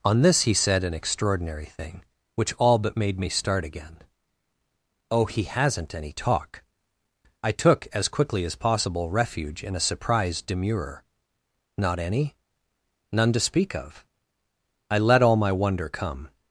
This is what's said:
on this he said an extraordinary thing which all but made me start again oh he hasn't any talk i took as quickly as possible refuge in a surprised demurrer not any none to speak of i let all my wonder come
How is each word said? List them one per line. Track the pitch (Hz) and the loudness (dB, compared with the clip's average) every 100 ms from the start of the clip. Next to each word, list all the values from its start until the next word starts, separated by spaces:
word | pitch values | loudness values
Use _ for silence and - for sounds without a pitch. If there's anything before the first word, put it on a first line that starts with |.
on | 101 113 | 4 6
this | 165 170 | 6 6
he | - | 2
said | 101 - 95 | 2 2 2
an | 90 | 0
extraordinary | 80 - - 107 98 82 76 78 | -4 -6 -2 0 0 -4 -8 -12
thing | - 80 82 - _ _ | -12 -12 -12 -20 _ _
which | - 110 | -4 -4
all | - 120 117 | 2 4 4
but | 107 - | 2 -2
made | 101 92 | -2 -2
me | 87 | -4
start | - - 95 | -2 -2 -2
again | 80 82 80 82 - _ _ _ _ _ _ _ _ _ _ | -4 -12 -16 -20 -20 _ _ _ _ _ _ _ _ _ _
oh | 117 | 0
he | 110 - | 0 -2
hasn't | 92 123 143 90 80 | -4 0 0 -2 -8
any | 80 76 | -10 -10
talk | - - 104 - - _ _ _ _ _ _ _ _ | -6 -2 -2 -2 -20 _ _ _ _ _ _ _ _
i | 110 | -6
took | - 170 143 - | 2 4 4 0
as | 104 - | -4 -2
quickly | - 147 101 | -2 -2 0
as | 85 | -4
possible | - 117 107 - 85 85 | -2 0 0 -2 -4 -2
refuge | 104 117 - 76 80 | -2 -2 -4 -8 -8
in | 101 | -8
a | 92 | -4
surprised | - 90 - 117 92 82 - | -4 -4 -2 0 0 -4 -6
demurrer | 92 98 110 69 69 _ _ _ _ _ _ _ - | -4 -2 -2 -6 -12 _ _ _ _ _ _ _ -4
not | 95 87 | -2 -2
any | 85 113 151 _ _ _ _ _ _ _ _ | -2 -2 -2 _ _ _ _ _ _ _ _
none | 107 113 | 2 2
to | 117 | 2
speak | - 160 196 | 0 0 0
of | - 76 - _ _ _ _ _ _ _ _ _ | -4 -10 -18 _ _ _ _ _ _ _ _ _
i | 104 | 0
let | 110 127 | 4 6
all | 120 | 6
my | 110 101 | 6 2
wonder | 95 101 92 80 | 2 0 -2 -6
come | - 92 67 73 _ _ | -6 -6 -6 -12 _ _